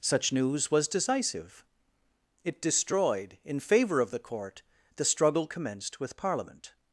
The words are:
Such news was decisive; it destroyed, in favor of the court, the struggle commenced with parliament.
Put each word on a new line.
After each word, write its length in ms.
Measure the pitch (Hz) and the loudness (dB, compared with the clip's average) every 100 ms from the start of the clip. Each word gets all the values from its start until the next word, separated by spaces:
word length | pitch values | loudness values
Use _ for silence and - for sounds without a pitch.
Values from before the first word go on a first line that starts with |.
Such 300 | - 135 - | 2 0 2
news 380 | 131 131 147 - | 0 0 0 2
was 160 | 151 151 | 2 2
decisive; 760 | 190 - 269 - 90 82 - _ _ _ _ _ _ _ _ | -2 0 0 -2 -6 -10 -20 _ _ _ _ _ _ _ _
it 160 | 175 - | -8 -4
destroyed, 760 | 165 143 - 190 170 101 98 - | 0 0 0 2 2 0 -6 -14
in 160 | - 143 | -8 -6
favor 400 | - 214 240 147 | 4 4 6 2
of 120 | 117 | 2
the 80 | 120 | -2
court, 440 | - 113 98 - _ _ _ | -6 -8 -8 -12 _ _ _
the 80 | - | -4
struggle 420 | 143 - 156 156 | -2 4 4 4
commenced 540 | 156 175 135 101 - - | -2 -6 -6 -6 -12 -8
with 160 | 131 | -10
parliament. 580 | - 196 151 95 69 - _ _ | -4 -2 -2 -4 -14 -20 _ _